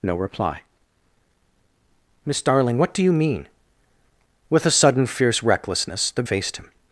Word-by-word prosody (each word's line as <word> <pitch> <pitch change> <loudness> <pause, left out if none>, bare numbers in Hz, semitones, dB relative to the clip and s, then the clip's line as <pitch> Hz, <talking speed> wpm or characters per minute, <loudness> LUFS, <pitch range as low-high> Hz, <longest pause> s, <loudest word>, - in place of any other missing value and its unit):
No 90 -3 -2
reply. 95 +2 -5 1.6
"Miss 145 -2 -2
Darling, 130 -2 +2
what 175 +4 +1
do 195 - -1
you 185 -1 +4
mean?" 155 -3 -1 1.0
With 160 +1 +2
a 165 - +3
sudden 135 -3 +5
fierce 120 -1 0
recklessness - - -1
the 125 - -4
faced 95 -5 -4
him. - - -18
135 Hz, 140 wpm, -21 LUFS, 120-155 Hz, 1.6 s, sudden